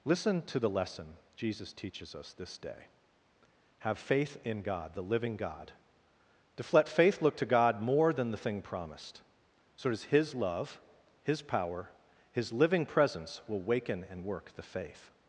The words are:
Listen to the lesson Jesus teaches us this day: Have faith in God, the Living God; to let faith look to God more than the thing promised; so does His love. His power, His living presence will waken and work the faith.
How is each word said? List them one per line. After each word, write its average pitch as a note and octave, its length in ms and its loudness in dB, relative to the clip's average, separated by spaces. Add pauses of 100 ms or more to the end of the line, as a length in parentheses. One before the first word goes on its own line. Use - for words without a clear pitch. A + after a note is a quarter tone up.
Listen F3 400 2
to - 160 -4
the A2+ 100 2
lesson F2 480 -4 (180)
Jesus G#2 380 -6
teaches - 420 -12
us D2 180 -16
this - 240 -14
day: - 300 -12 (920)
Have G#2+ 200 -2
faith C#3+ 440 0
in G#2+ 200 -4
God, E2+ 320 -6
the F#2+ 80 -4
Living A2+ 340 -2
God; D#2+ 360 -8 (840)
to - 180 -4
let D3+ 140 8
faith F3+ 320 6
look D3+ 160 4
to B2+ 80 0
God A#2 360 6
more D3 320 4
than B2 180 -2
the G#2 60 -6
thing G#2 260 -4
promised; - 640 -10 (520)
so - 140 -2
does A2+ 160 -4
His D3 300 4
love. G#2+ 440 -2 (440)
His D3+ 180 -2
power, F2+ 500 -4 (420)
His A2+ 200 -2
living D#3+ 320 4
presence A#2 600 0
will G#2 140 -2
waken G#2 440 0
and F2+ 200 -10
work F#2+ 300 -8
the - 80 -12
faith. - 480 -10 (180)